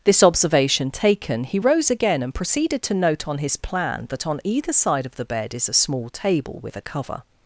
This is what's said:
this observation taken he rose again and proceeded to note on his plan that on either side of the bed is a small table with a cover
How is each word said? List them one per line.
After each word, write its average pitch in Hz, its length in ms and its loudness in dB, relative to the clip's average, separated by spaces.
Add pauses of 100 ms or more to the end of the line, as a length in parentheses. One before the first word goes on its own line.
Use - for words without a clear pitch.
this 196 200 6
observation 147 640 4
taken 202 540 0
he - 160 -2
rose 294 340 2
again 202 320 2
and 127 100 -4
proceeded 294 500 -2
to - 100 -4
note 175 340 0
on 143 120 -4
his 143 180 -4
plan 123 540 -4
that - 160 -6
on 151 160 -2
either 269 300 -2
side 139 340 0
of - 80 -12
the 123 100 -6
bed 117 300 -6
is 113 140 -4
a - 140 2
small 123 280 -4
table 165 500 -2
with 110 160 -10
a 101 60 -12
cover - 400 -8 (240)